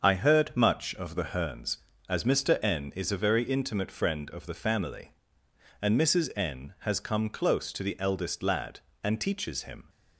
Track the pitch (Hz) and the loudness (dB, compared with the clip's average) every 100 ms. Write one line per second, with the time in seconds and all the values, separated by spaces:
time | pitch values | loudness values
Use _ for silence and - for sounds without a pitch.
0 | 98 95 127 156 151 - 110 80 - - | 4 4 6 6 4 4 4 4 -6 -8
1 | 85 85 78 90 80 58 58 - - _ | -4 -2 -2 -2 -2 -4 -8 -10 -12 _
2 | - 90 98 135 - 104 107 80 71 92 | -4 0 2 2 2 2 2 0 -4 -6
3 | 92 98 104 113 120 135 131 104 92 - | -4 0 2 2 2 -2 0 -2 -4 0
4 | 92 78 71 80 - 82 107 110 78 55 | 0 0 -6 -10 -8 -4 0 0 -2 -6
5 | - _ _ _ _ _ - - 104 113 | -16 _ _ _ _ _ -20 -4 2 4
6 | 156 180 160 - 85 67 71 - 110 101 | 4 2 0 -2 -4 -4 -12 -6 -4 -4
7 | - 107 107 - 175 95 - - 98 - | -2 -2 -2 0 2 2 -2 -4 -4 0
8 | 98 95 85 - 95 87 57 - _ _ | 0 0 -2 -2 -2 -2 -4 -12 _ _
9 | 104 110 196 202 - 71 - 57 - _ | -2 -2 -2 -4 -6 -8 -10 -14 -18 _
10 | _ | _